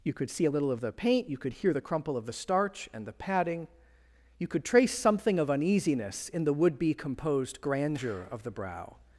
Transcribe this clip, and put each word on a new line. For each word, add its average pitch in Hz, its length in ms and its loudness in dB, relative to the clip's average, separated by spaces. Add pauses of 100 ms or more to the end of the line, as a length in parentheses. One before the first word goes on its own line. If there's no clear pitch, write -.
You 143 100 -2
could 135 160 -4
see - 160 -2
a 147 60 2
little 143 200 0
of 117 100 -2
the 117 100 -4
paint, 240 380 0
you 139 80 -6
could 135 160 -6
hear 185 200 0
the 139 100 0
crumple 151 340 -4
of 110 100 -4
the 117 60 -8
starch 196 600 -2
and 107 120 -10
the 107 60 -10
padding; 175 560 -2 (720)
you 175 100 -4
could 160 160 -2
trace 247 340 6
something 214 400 4
of 147 120 2
uneasiness 143 800 2
in 165 160 -2
the 147 80 4
would 151 240 4
be 160 160 2
composed 139 680 -2
grandeur 135 720 -2
of 113 120 -10
the 120 80 -6
brow. 90 440 -8 (220)